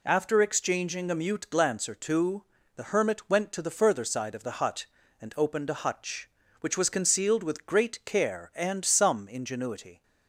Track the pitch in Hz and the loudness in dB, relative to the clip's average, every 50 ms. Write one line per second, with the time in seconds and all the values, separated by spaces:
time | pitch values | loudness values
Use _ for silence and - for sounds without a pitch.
0 | _ - 165 190 - - 226 214 208 208 - - - - 180 180 180 175 170 180 | _ 2 2 2 2 4 4 4 4 4 2 -2 0 0 0 0 0 -4 -4 -6
1 | 180 175 175 160 160 185 208 202 - _ - 165 165 139 117 104 - - 104 _ | -4 -4 -2 -2 -2 -2 -2 -4 -6 _ 2 2 2 2 2 -2 -6 -8 -8 _
2 | - - 156 165 170 180 196 202 _ _ _ _ _ _ _ - - - - 214 | -4 0 0 2 2 0 -2 -6 _ _ _ _ _ _ _ -14 -10 0 0 2
3 | 214 214 208 - - _ 190 208 208 - - - 160 165 - - 220 220 185 131 | 2 2 0 -4 0 _ 2 2 2 0 -6 -6 -6 -6 2 4 4 4 4 4
4 | 113 - - 123 107 110 107 107 - 123 - - 143 113 - - - _ _ _ | -2 -4 -2 -4 -4 -4 -8 -8 -8 -8 -2 0 -2 -2 -2 -4 -12 _ _ _
5 | _ _ _ _ 113 110 - - 151 151 151 151 147 143 147 - - 139 - _ | _ _ _ _ -14 -10 0 0 0 2 2 -4 -4 -4 -6 -2 -2 -2 -4 _
6 | - - - - - _ _ _ _ _ _ _ - 160 - 185 185 - - 190 | -10 -10 -10 -10 -12 _ _ _ _ _ _ _ -4 -4 0 0 0 0 0 0
7 | 180 - - 190 190 202 220 226 180 156 147 - _ - 165 208 233 233 - - | 2 2 2 2 4 2 2 2 2 -2 -4 -4 _ 2 2 2 2 2 -4 -12
8 | _ - - 202 156 110 92 87 - - _ - 175 185 196 190 175 - - - | _ -2 0 0 2 0 -2 -8 -12 -14 _ -4 -4 -4 -4 -2 0 2 4 6
9 | 208 185 139 107 98 98 113 127 127 120 135 123 127 123 107 - - 95 85 _ | 6 4 4 0 -6 -10 -10 -10 -8 -6 -6 -4 -4 -6 -6 -8 -12 -18 -20 _
10 | _ _ _ _ _ | _ _ _ _ _